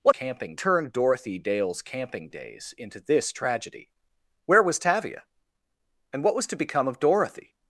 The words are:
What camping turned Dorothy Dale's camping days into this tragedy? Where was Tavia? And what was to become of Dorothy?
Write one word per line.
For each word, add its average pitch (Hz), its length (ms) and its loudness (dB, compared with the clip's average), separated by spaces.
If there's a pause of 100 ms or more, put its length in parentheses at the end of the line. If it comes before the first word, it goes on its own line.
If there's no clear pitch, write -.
What 269 140 6
camping 156 480 -2
turned 170 340 0
Dorothy 123 460 0
Dale's 98 440 -2
camping 123 480 -10
days 60 480 -16
into 107 220 -14
this 147 320 2
tragedy? - 600 -6 (540)
Where 208 160 8
was 175 180 0
Tavia? 180 440 -2 (880)
And 139 120 -6
what 170 120 2
was 254 120 -2
to - 80 -6
become 139 320 0
of 127 120 -6
Dorothy? 170 560 0 (140)